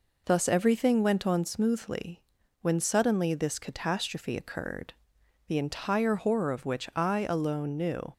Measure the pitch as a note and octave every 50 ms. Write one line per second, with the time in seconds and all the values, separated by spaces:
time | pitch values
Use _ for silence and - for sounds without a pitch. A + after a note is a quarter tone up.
0 | _ _ _ _ _ - F3+ F3 - - - F3+ G3 A3+ A3+ A3 - B3 A#3+ A3+
1 | G#3 G#3 G3+ F#3+ - G3 F3+ F3 E3+ - - - G#3+ A3+ A#3 A3+ - - - -
2 | - - F3 _ _ _ _ _ _ _ _ _ - E3+ E3 E3 - - - G#3
3 | A3+ A#3+ G#3+ F#3+ F3 E3 E3 D#3 D#3+ D3 - - - - - - - D#3+ F3+ G#3
4 | - - - D3+ - - B2 - - - - - - - - - - - - _
5 | _ _ _ _ _ _ _ _ _ _ D#3+ D3 C#3+ D3 - - - - G3 G#3+
6 | A3+ A3+ G#3+ G3 - G#3+ A3+ A3+ F3+ D3 C3 B2 - C3+ B2+ B2+ - - _ E3
7 | E3+ F#3 G3+ G#3 G#3 - F3 D#3+ D#3 D3+ D3+ D3 D3 D3 C#3+ D3+ F3 E3+ C3+ -
8 | - - -